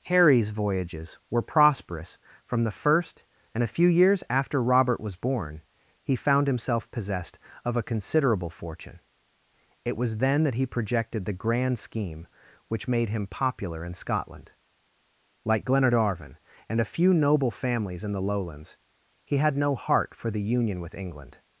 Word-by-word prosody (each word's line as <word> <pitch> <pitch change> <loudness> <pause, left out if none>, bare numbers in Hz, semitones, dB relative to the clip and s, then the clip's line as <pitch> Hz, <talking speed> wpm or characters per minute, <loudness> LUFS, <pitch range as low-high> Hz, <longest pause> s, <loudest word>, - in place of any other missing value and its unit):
Harry's 150 -12 +6
voyages 95 -6 -4
were 120 -1 +1
prosperous 135 - +2 0.3
from 120 -1 -1
the 115 - 0
first, 155 - +1 0.3
and 120 - 0
a 115 -1 -4
few 175 +1 +5
years 180 +3 +5
after 135 0 +1
Robert 125 0 +4
was 105 -3 -6
born, 90 - -3 0.4
he 135 - 0
found 140 +2 +3
himself 120 -3 -1
possessed 100 -6 -5 0.3
of 120 0 -1
a 120 - +1
considerable 115 - +1
fortune. 85 -1 -11 0.9
It - - -2
was 115 -2 -1
then 135 +6 +3
that 140 -6 +1
he 130 +2 +1
projected 115 -3 -2
the 100 -3 -5
grand 125 +2 +1
scheme 90 -7 -5 0.4
which 115 +2 -4
made 120 -3 +1
him 105 -2 -3
popular 95 -9 -3
in 85 - -7
Scotland. 90 - -4 0.9
Like 110 -1 +1
Glenarvan, 120 -8 +2 0.3
and 115 - -1
a 115 - +2
few 180 - +3
noble 145 -5 +3
families 110 -8 -3
in 105 - -3
the 100 -2 -3
Lowlands, 95 -7 -4 0.5
he 140 - -1
had 150 0 +2
no 145 0 +1
heart - - 0
for 115 - -4
the 105 0 -3
union 110 -3 0
with 85 - -10
England. 80 -9 -11
115 Hz, 160 wpm, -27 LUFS, 100-135 Hz, 0.9 s, Harry's